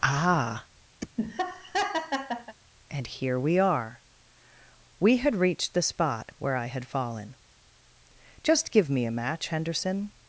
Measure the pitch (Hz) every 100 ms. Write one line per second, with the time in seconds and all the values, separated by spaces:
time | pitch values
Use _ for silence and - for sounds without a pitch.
0 | 135 143 175 170 117 113 - - - -
1 | - - 214 - 359 - - - - 320
2 | 320 269 269 233 - - - - - 139
3 | 120 - 131 127 143 180 190 143 113 123
4 | _ - _ _ - - - - - -
5 | 208 247 277 214 185 165 - 175 170 -
6 | 156 113 - - 139 131 120 127 123 135
7 | 123 113 104 131 _ _ _ _ - _
8 | - - - - - 320 - 220 151 135
9 | 117 117 120 160 - 160 160 165 185 196
10 | 202 -